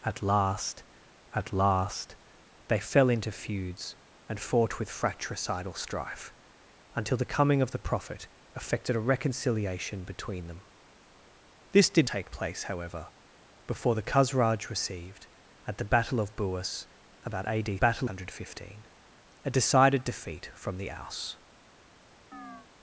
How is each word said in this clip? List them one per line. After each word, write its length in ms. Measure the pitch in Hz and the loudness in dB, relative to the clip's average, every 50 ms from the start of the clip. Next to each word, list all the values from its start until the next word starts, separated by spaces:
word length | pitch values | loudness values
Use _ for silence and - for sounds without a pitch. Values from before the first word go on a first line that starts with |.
| - | -2
At 200 | 117 104 - 107 | -4 -4 -2 0
last 600 | 98 101 104 98 95 98 - - - - - - - - - - - - - - - - | 2 4 4 4 2 0 -2 -6 -8 -8 -10 -18 -20 -20 -20 -20 -20 -20 -20 -20 -4 -4
at 200 | 110 98 - 104 | -4 -2 0 2
last 640 | 95 98 101 95 92 92 87 - - - - - - - - - - - - - - - - | 4 6 6 6 4 2 0 -4 -8 -12 -12 -16 -20 -20 -20 -20 -20 -20 -20 -20 -20 -2 0
they 100 | 113 101 | 0 0
fell 300 | - - - 143 131 127 | 0 4 6 6 6 6
into 220 | 120 113 104 110 | 4 2 0 -4
feuds 680 | - - - - 107 98 92 90 90 - - - - - - - - - - - | -6 -6 -6 -4 -4 -4 -4 -4 -6 -8 -12 -12 -12 -16 -20 -20 -20 -20 -8 -8
and 100 | 110 101 | -8 -6
fought 400 | - - - 120 113 113 - - | -2 2 4 4 4 4 0 -4
with 100 | 110 - | -6 -6
fratricidal 880 | - - - 104 - - - - 104 - - - 98 90 92 95 85 | -4 -2 -2 -2 -2 -2 -8 -8 -6 -6 -4 -4 -4 -4 -4 -6 -8
strife, 580 | - - - - 85 65 - - - - - - - - - - - - - - - - - - | -8 -8 -6 -6 -6 -6 -6 -10 -12 -14 -16 -18 -20 -20 -20 -20 -20 -20 -20 -20 -20 -20 -8 -6
until 220 | 120 110 - 131 | -6 0 0 0
the 80 | 117 123 | 0 0
coming 360 | - - - 143 143 143 139 | -2 2 4 4 6 6 4
of 120 | 131 - | 4 2
the 60 | - - | 0 -6
Prophet 500 | - - - 101 - - - - - - - - - - - | -2 -2 -2 -2 -4 -8 -12 -12 -12 -18 -20 -20 -20 -14 -14
effected 400 | - - - - - - - 120 | -12 -4 -4 -4 -2 0 0 0
a 60 | 113 | 0
reconciliation 1040 | 110 123 135 123 - 139 120 - - 127 117 110 104 95 90 92 - - - 95 90 | 2 2 0 2 2 -2 -2 0 0 0 0 0 0 -2 -4 -6 -6 -8 -8 -8 -8
between 420 | 85 95 - - - 101 90 85 | -10 -10 -10 -8 -8 -8 -8 -8
them. 160 | 85 85 87 - - - - - - - - - - - - - - - - - - - - - - | -10 -12 -14 -16 -20 -20 -20 -20 -20 -20 -20 -20 -20 -20 -20 -20 -20 -20 -20 -20 -20 -20 -20 -20 6
This 160 | - 196 190 - | 8 8 8 8
did 180 | - 165 139 | 6 4 4
take 260 | 117 - 101 90 - | 4 0 -4 -6 -6
place, 320 | - - 101 85 92 - - | -6 -4 -4 -4 -4 -6 -6
however, 460 | - 101 87 87 87 - 82 80 - - - - - - - - - - - - | -6 -6 -6 -6 -6 -8 -8 -10 -10 -16 -20 -20 -20 -20 -20 -20 -20 -20 -16 -6
before 280 | - 117 - - 127 113 | -6 -6 0 2 2 2
the 60 | 107 | 2
Khazraj 680 | 104 - - 139 135 123 135 131 120 113 113 107 - - | 0 2 4 4 4 4 4 2 4 4 2 0 -4 -6
received, 580 | 113 - - - 98 87 85 92 101 - - - - - - - - - - | -6 -6 -4 -4 -6 -8 -10 -12 -16 -18 -20 -20 -20 -20 -20 -20 -20 -12 -10
at 100 | - 113 | -8 -6
the 80 | - 110 | -4 0
battle 340 | 104 127 120 113 - 131 117 | 4 4 4 4 2 0 0
of 160 | 107 101 - | 0 -2 -2
Buas 520 | - 104 95 92 90 90 - - - - - - - - - - - - | -2 -2 -2 -2 -4 -4 -6 -8 -8 -12 -14 -20 -20 -20 -20 -20 -12 -10
(about 240 | 113 107 95 101 | -6 -6 -4 -2
A 140 | 110 113 110 | -2 -2 0
D 160 | 107 110 101 | 0 -2 2
battle 340 | 92 123 117 113 - 123 | 4 4 4 4 2 -2
hundred 240 | 117 98 95 92 92 | -4 -4 -6 -10 -12
fifteen), 580 | - - 95 - - - 92 95 104 107 - - - - - - - - - - - - - | -10 -12 -12 -12 -12 -14 -14 -14 -16 -18 -18 -20 -20 -20 -20 -20 -20 -20 -20 -20 -20 -6 -6
a 60 | 139 | 0
decided 540 | 120 131 - - - 131 131 135 139 127 - | 2 2 2 6 6 8 8 8 6 4 0
defeat 460 | - - - - 87 80 - - - - | -2 -6 -6 -8 -10 -10 -10 -12 -16 -16
from 240 | - - 113 92 92 | -8 -6 -6 -6 -4
the 120 | 98 - | -6 -8
Aus. 460 | - 80 - - - - - - - - - - - - - - - - - - - - - - - - - - - 605 605 605 - 554 554 539 - - | -8 -10 -10 -10 -10 -8 -8 -10 -10 -14 -20 -20 -20 -20 -20 -20 -20 -20 -20 -20 -20 -20 -20 -20 -20 -20 -20 -20 -18 -16 -16 -16 -16 -18 -20 -20 -20 -20